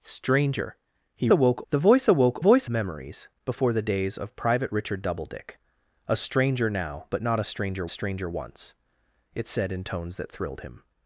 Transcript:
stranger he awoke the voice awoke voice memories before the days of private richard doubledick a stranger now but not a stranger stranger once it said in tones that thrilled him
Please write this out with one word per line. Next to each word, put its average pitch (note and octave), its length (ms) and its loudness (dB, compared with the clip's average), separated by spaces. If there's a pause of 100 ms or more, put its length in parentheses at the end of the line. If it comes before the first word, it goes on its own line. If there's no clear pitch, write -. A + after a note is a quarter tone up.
stranger C3+ 720 -2 (380)
he A2+ 140 0
awoke C3+ 300 6 (120)
the C#3+ 80 2
voice G#3+ 280 6
awoke C3 320 6
voice A3+ 280 6
memories F2+ 600 -6 (160)
before B2+ 280 0
the A2+ 140 0
days G2 320 -2
of - 160 -8
private B2 380 0
richard G#2 300 -2
doubledick F2 560 -6 (500)
a G#2+ 80 2
stranger C3 520 0
now F2+ 420 -4
but F2+ 120 -2
not A#2 160 0
a G#2 60 -2
stranger F#2+ 440 -4
stranger F#2+ 420 -4
once D#2+ 460 -8 (600)
it A2+ 140 -6
said F#2+ 240 -2
in F#2 100 -4
tones F2 360 -6
that - 120 -8
thrilled C#2+ 300 -8
him B1+ 240 -16 (220)